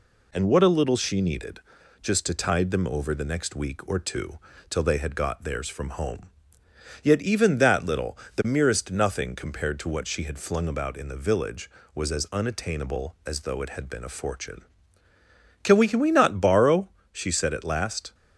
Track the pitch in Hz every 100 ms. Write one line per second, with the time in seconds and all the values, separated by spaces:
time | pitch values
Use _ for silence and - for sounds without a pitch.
0 | _ _ _ 90 95 156 185 165 139 123
1 | - 98 92 67 - - _ - _ _
2 | - 98 - 87 - 87 92 95 82 71
3 | 73 73 73 82 - 71 71 69 - 95
4 | - - - - - - _ 90 80 73
5 | 78 71 71 - 80 62 65 - 67 -
6 | 69 57 - _ _ _ _ _ - -
7 | 143 151 190 208 220 127 131 95 - 71
8 | 60 - - - 107 143 143 107 - 95
9 | 104 - 67 64 76 73 76 73 82 78
10 | 64 - 78 69 - 82 82 73 67 67
11 | 71 65 76 104 55 60 - - _ 73
12 | 76 76 76 101 117 113 - 78 67 67
13 | 69 - - 76 - 67 69 - 65 58
14 | 62 - 69 62 - 50 _ _ _ _
15 | _ _ _ _ _ _ - 202 226 226
16 | 302 320 - 101 95 98 131 170 196 _
17 | _ - 90 80 78 73 80 78 104 -
18 | - _ _